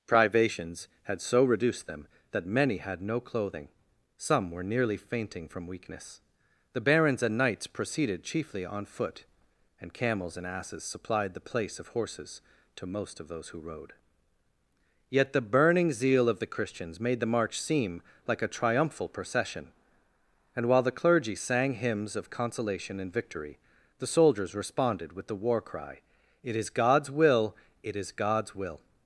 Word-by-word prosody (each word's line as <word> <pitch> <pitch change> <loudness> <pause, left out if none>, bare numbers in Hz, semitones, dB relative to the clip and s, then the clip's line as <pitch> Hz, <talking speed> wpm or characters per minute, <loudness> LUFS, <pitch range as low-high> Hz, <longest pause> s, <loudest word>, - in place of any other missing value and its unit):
Privations 110 -7 +4 0.2
had - - -5
so 125 +1 +5
reduced 120 -3 +2
them, 75 -1 -11 0.2
that - - -3
many 130 +8 +2
had 95 -2 -8
no 110 +5 -2
clothing. 100 -11 -5 0.5
Some 90 -3 +1
were 90 +2 -8
nearly 110 +2 +1
fainting 100 -5 -7
from 90 -2 -11
weakness. 90 0 -13 0.5
The - - -3
barons 150 -3 +5
and 115 -2 +1
knights 130 -6 +1
proceeded - - -3
chiefly 120 - -4
on 105 +3 -7
foot, 100 - -7 0.6
and 85 -1 -14
camels 100 -9 -2
and 90 0 -8
asses 90 0 -8
supplied 105 -4 -2
the - - -12
place - - -4
of - - -14
horses - - -6 0.4
to - - -10
most 100 +1 -7
of 80 - -13
those 80 0 -11
who 85 - -12
rode. 80 -1 -13 1.2
Yet 135 +1 +3
the 140 - +3
burning 160 - +5
zeal 130 -2 +4
of 105 -6 0
the - - -4
Christians 85 +3 -7
made 120 +1 0
the 120 - 0
march 115 -1 +1
seem 115 - -1 0.3
like - - -1
a - - +1
triumphal 125 +6 0
procession; - - -4 0.8
and 120 -1 -1
while 130 +1 +6
the 130 - +1
clergy 165 - +3
sang 125 +8 +1
hymns 110 -5 -3
of - - -6
consolation 105 -6 -4
and 95 -1 -7
victory, 75 -3 -6 0.4
the - - -5
soldiers 125 - +5
responded 100 - -2
with 95 +2 -12
the 110 - -5
war 115 +2 0
cry, - - -12 0.4
"It 120 -3 -5
is 110 -1 -2
God's 135 +4 +4
will! 120 - +5 0.3
It 105 -1 -6
is 100 - -6
God's 110 +1 -1
will!" 95 0 -8
110 Hz, 165 wpm, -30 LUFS, 95-125 Hz, 1.2 s, while